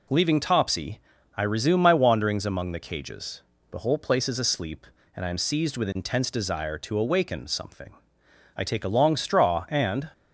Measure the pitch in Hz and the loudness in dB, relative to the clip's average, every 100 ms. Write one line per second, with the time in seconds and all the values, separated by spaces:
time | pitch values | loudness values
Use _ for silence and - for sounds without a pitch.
0 | _ 147 165 151 - 175 127 - 76 107 | _ 2 4 0 4 2 4 -2 -6 -12
1 | _ _ _ - 104 110 131 180 175 165 | _ _ _ -4 -2 2 2 6 6 8
2 | 127 113 107 104 101 92 90 85 - 82 | 6 6 2 0 -2 -2 -4 -6 -6 -8
3 | 65 50 - - _ _ _ - 117 151 | -8 -12 -12 -14 _ _ _ -6 -2 -2
4 | - 127 131 123 123 - 82 80 - _ | 0 0 0 -2 -4 -4 -6 -10 -14 _
5 | _ - 90 87 - 151 160 127 101 95 | _ -8 -4 -4 -2 -2 -2 -2 -4 -4
6 | - 123 127 120 95 82 78 78 - 104 | -2 -2 -2 -4 -2 -2 -4 -6 -4 -2
7 | 117 180 180 82 - - - - - - | 0 0 -2 -8 -6 -8 -8 -14 -16 -16
8 | _ _ _ _ _ - - 113 95 113 | _ _ _ _ _ -8 -4 -4 0 2
9 | 151 147 - 190 101 85 87 147 107 104 | 4 2 0 4 4 2 -2 -2 0 -2
10 | 156 _ _ | -6 _ _